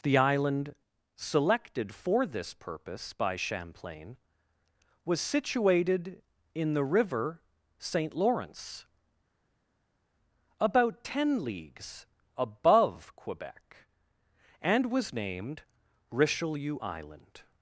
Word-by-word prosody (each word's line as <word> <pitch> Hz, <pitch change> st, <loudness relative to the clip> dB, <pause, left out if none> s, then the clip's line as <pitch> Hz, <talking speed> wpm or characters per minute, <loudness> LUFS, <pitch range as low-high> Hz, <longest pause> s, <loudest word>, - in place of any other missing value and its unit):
The 140 Hz, -1 st, +5 dB
island 140 Hz, +1 st, +3 dB, 0.4 s
selected -, -, 0 dB
for -, -, +1 dB
this -, -, -7 dB
purpose -, -, -11 dB
by -, -, -1 dB
Champlain 85 Hz, +4 st, -7 dB, 0.9 s
was 175 Hz, -2 st, 0 dB
situated 185 Hz, -8 st, +1 dB, 0.3 s
in 155 Hz, -1 st, -1 dB
the 145 Hz, -1 st, +2 dB
river 165 Hz, -, 0 dB, 0.4 s
Saint 155 Hz, -3 st, -3 dB
Lawrence, 225 Hz, +9 st, -2 dB, 1.7 s
about 235 Hz, +2 st, +3 dB
ten 285 Hz, -5 st, 0 dB
leagues 80 Hz, -, -10 dB, 0.3 s
above 105 Hz, -5 st, +4 dB
Quebec, -, -, -13 dB, 0.7 s
and 235 Hz, +8 st, +3 dB
was 260 Hz, -, -1 dB
named 110 Hz, +6 st, -6 dB, 0.5 s
Richelieu 150 Hz, +1 st, 0 dB
Island. 80 Hz, -7 st, -11 dB
150 Hz, 85 wpm, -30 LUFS, 115-190 Hz, 1.7 s, The